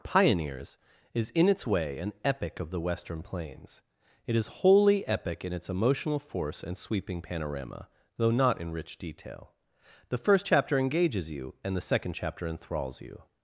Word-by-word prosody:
Pioneers! 70 -5 +2 0.4
is 115 -1 -1
in 170 +3 +5
its 195 -9 +1
way 80 -10 0
an 105 +5 -4
epic 135 -1 -1
of 85 -2 -6
the 90 - -3
Western 85 -1 -4
plains; 80 -6 -10 0.4
it 115 - -1
is 115 -2 +2
wholly 200 +1 +6
epic 95 -6 -2
in 90 -1 -4
its 90 +1 -6
emotional 135 +10 +1
force 140 - -6
and 90 +3 -6
sweeping 95 -4 -3
panorama, 75 -6 -7 0.3
though 115 -1 +3
not 125 -4 +3
in 85 0 -6
rich 80 -1 -8
detail. - - -12 0.6
The 125 - -1
first 195 - +4
chapter 145 -6 +4
engages 130 - +1
you 65 -3 -9
and 95 -1 -2
the 90 - -2
second - - +1
chapter - - -5
enthralls 65 -5 -6
you. - - -14
95 Hz, 170 wpm, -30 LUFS, 80-135 Hz, 0.6 s, wholly